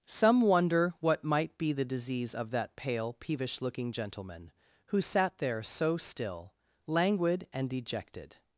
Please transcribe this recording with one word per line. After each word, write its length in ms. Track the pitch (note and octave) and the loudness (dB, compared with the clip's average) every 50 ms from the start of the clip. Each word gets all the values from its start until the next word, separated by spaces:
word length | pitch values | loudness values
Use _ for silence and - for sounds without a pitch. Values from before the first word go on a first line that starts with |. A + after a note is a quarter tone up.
| _ | _
Some 360 | - - - A3 A3 A#3+ B3 | -16 0 4 6 6 8 8
wonder 520 | A#3 G#3 F#3 F3 F3 E3+ E3+ E3+ E3+ F3+ E3+ _ | 6 8 6 6 6 6 4 4 2 2 0 _
what 240 | - D#3+ D#3 - - | 2 2 2 2 2
might 340 | D#3 D3+ D3 D#3+ D#3 _ | 2 2 2 2 -2 _
be 160 | - E3 D3+ D3 | -2 -2 0 0
the 120 | C3+ C3+ | 0 0
disease 500 | B2 C3 B2+ A#2+ C3 C3 B2 B2 A2 - | -2 -2 -4 -2 -2 -2 -2 -2 -4 -4
of 160 | A#2 A#2 A2 | -6 -6 -2
that 240 | B2 A#2+ G#2+ - _ | -2 -2 -2 -4 _
pale, 380 | - - C#3 A#2+ A2+ A2 A#2 A#2+ | -8 -4 -4 -2 -2 -2 -4 -8
peevish 480 | _ - - D#3 B2+ C3 B2+ - - | _ -6 -6 -4 -4 -4 -6 -6 -4
looking 300 | C3 B2+ - - B2 A#2+ | -6 -4 -4 -4 -6 -4
gentleman, 600 | A2+ B2 A2 G2+ - G#2 F#2+ F#2 E2+ E2 E2+ E2 _ _ _ _ _ _ _ | -4 -4 -6 -6 -8 -10 -10 -10 -12 -12 -14 -18 _ _ _ _ _ _ _
who 140 | _ - G3+ | _ 0 0
sat 360 | F#3+ - - G3+ F#3 F#3 _ | 0 2 0 0 0 0 _
there 260 | - D3+ C3 A#2 A2 A2+ | -4 -4 -2 -2 -4 -6
so 340 | - - - D#3+ D#3+ E3 | -8 -4 -2 0 0 0
still, 560 | E3+ - - - - A#2+ G2+ F2+ E2+ F2 F#2+ _ _ _ _ _ _ _ | -2 -6 -10 -8 -6 -6 -6 -6 -8 -12 -16 _ _ _ _ _ _ _
languid, 600 | - D#3 E3 F3 G3 G#3 F#3 F3 E3+ F3 F3+ F3 _ - | -4 0 0 2 2 2 2 2 0 0 -2 -4 _ -6
and 160 | C3+ C3+ B2+ | -4 -4 -2
dejected. 680 | B2+ C3 A#2+ - - G#2 - _ - F#2 D2+ C#2+ - _ _ _ _ | -4 -6 -4 -4 -6 -6 -6 _ -14 -14 -14 -14 -20 _ _ _ _